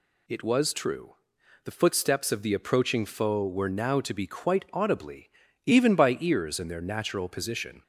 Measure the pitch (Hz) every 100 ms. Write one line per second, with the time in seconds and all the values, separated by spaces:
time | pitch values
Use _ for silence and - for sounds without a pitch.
0 | _ _ _ 113 110 123 151 - - 65
1 | 64 _ _ _ _ _ - - 170 -
2 | - 139 - 110 107 98 - 127 127 120
3 | 104 - 107 104 98 92 98 95 123 139
4 | - 101 98 - - 190 - 170 208 165
5 | 73 69 _ _ _ _ - 254 240 180
6 | 135 127 170 127 78 73 85 85 87 107
7 | 110 101 90 - 87 113 - 80